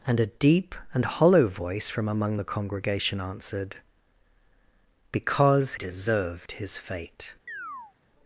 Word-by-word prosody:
and 120 -3 +1
a 115 - +4
deep 150 - +3 0.2
and 125 -2 0
hollow 165 +3 +6
voice 95 +2 -2
from 115 -2 -3
among 105 0 -2
the 100 -2 -5
congregation 100 -1 -3
answered, 95 +1 -6 1.3
"Because 140 -1 +3
deserved 95 -1 -2
his - - -1
fate." - - -10
105 Hz, 110 wpm, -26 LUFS, 95-125 Hz, 1.3 s, hollow